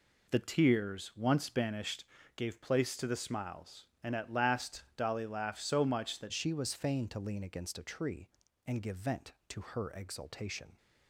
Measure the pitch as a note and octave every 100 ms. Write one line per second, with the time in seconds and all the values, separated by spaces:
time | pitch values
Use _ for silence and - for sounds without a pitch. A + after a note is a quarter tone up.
0 | _ _ _ A#2+ - - D3+ A2+ G2+ G2
1 | - G#2 A#2 D3 - B2+ A2+ G#2+ G2+ -
2 | - - - - A#2 - - C3 B2+ -
3 | B2 A#2+ - A2 F#2 E2+ E2+ - - _
4 | A#2+ A#2 A2 A#2 B2 B2 - - - -
5 | A2+ A2+ A2 G#2+ G#2+ G2+ - C#3+ C#3 A#2+
6 | A2 - G#2 - D#3+ D#3+ B2 - C#3+ C3+
7 | A2 G#2+ G2+ G2+ F#2+ F2 F2 - - -
8 | D#3 F2+ - _ _ _ - B2 G#2+ F#2
9 | A#2 A#2+ - _ _ - - B2 G2 -
10 | F#2 - C#2+ - G#2 - - - _ _